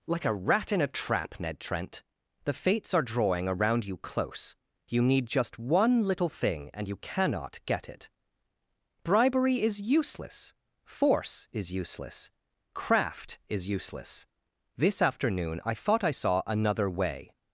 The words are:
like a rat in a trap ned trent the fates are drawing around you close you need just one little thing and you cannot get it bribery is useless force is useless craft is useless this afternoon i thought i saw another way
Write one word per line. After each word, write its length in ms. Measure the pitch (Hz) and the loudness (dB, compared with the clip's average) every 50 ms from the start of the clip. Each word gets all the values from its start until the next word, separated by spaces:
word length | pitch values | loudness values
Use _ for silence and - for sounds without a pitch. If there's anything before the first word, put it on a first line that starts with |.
| _ | _
like 180 | - 165 165 - | -2 -4 0 0
a 80 | 127 107 | 0 0
rat 380 | 98 92 113 180 214 196 - | 0 2 2 2 2 2 0
in 100 | 214 185 | 2 2
a 60 | 147 | 0
trap 520 | 135 - - - - 117 92 78 - - - | 0 0 -4 0 0 0 0 0 -4 -8 -6
ned 200 | 85 80 78 - | -6 -6 -4 -6
trent 440 | - - 95 85 85 - - - _ _ _ _ _ _ _ _ _ | -4 -4 -2 -2 -2 -6 -8 -14 _ _ _ _ _ _ _ _ _
the 80 | 147 139 | -4 -4
fates 400 | - - 185 208 226 - - - | 0 0 0 0 0 0 0 0
are 80 | 170 | 2
drawing 460 | 135 110 110 120 110 98 90 87 90 | 0 0 0 2 2 2 2 2 2
around 380 | 95 92 90 104 110 117 120 110 | 0 2 2 2 2 2 0 0
you 120 | 98 92 | -4 -8
close 580 | - - - - - 87 67 - - - - - _ _ _ _ _ _ | -8 -8 -4 -4 -4 -4 -2 -4 -4 -4 -4 -6 _ _ _ _ _ _
you 140 | _ 120 120 | _ 2 2
need 240 | 120 127 135 135 123 | 4 4 4 2 2
just 320 | 117 - 135 123 - - - | 0 0 0 0 -2 -6 -8
one 440 | 117 123 156 185 214 240 247 233 214 | -2 2 2 4 4 6 4 4 4
little 260 | 190 185 - 180 160 | 2 0 0 0 -2
thing 400 | - - - 107 85 76 71 - - | -2 0 0 0 0 -2 -6 -10 -6
and 140 | 104 107 | -6 -4
you 100 | 95 101 | -4 -4
cannot 640 | - - - - 190 190 165 110 82 69 64 - - _ | -6 -8 -6 -2 0 2 2 0 0 -2 -6 -12 -12 _
get 220 | - 113 - - | -4 -4 -4 -4
it 220 | - - - - - _ _ _ _ _ _ _ _ _ _ _ _ _ _ _ _ _ _ _ | -10 -14 -14 -16 -18 _ _ _ _ _ _ _ _ _ _ _ _ _ _ _ _ _ _ _
bribery 580 | 165 185 220 247 262 254 262 254 262 254 240 | 2 4 4 4 4 4 4 2 2 2 2
is 180 | 202 226 202 208 | 2 0 0 -2
useless 760 | 202 220 269 320 294 - - - - - - - - - _ _ _ _ _ _ _ | 0 4 4 4 4 2 -2 -4 -6 -8 -6 -8 -8 -8 _ _ _ _ _ _ _
force 640 | - - - 277 294 202 85 - - - - - _ | -20 -2 2 4 4 4 4 2 -2 -4 -4 -6 _
is 200 | - 110 95 87 | -4 -4 -4 -2
useless 600 | 90 95 87 - - - 69 60 - - - - _ _ _ _ _ _ _ _ _ | -4 -4 -4 -4 -6 -8 -6 -6 -4 -6 -6 -8 _ _ _ _ _ _ _ _ _
craft 680 | - - - 226 214 135 82 - - - - - _ _ | -10 0 2 2 2 2 -2 -6 -10 -12 -12 -12 _ _
is 220 | _ 110 98 87 98 | _ -4 -4 -2 -2
useless 560 | 101 92 - - - 69 - - - - - _ _ _ _ _ _ _ _ _ _ | -2 -2 -2 -4 -6 -6 -6 -6 -6 -6 -8 _ _ _ _ _ _ _ _ _ _
this 260 | - 139 196 208 - | 0 0 0 2 2
afternoon 600 | 185 139 - - - 120 95 92 85 80 82 85 - | 0 0 0 0 -2 0 0 0 0 -2 -2 -2 -4
i 80 | 113 117 | -4 -4
thought 300 | - - - 214 226 - | -2 0 2 2 2 2
i 80 | 170 | 0
saw 320 | 139 - - 101 90 95 - | -2 0 2 2 2 2 2
another 440 | - 110 107 107 107 101 107 104 98 | 0 0 2 2 2 2 2 0 0
way 440 | 90 90 95 82 69 69 71 - _ _ _ _ | 0 0 0 0 -2 -6 -12 -16 _ _ _ _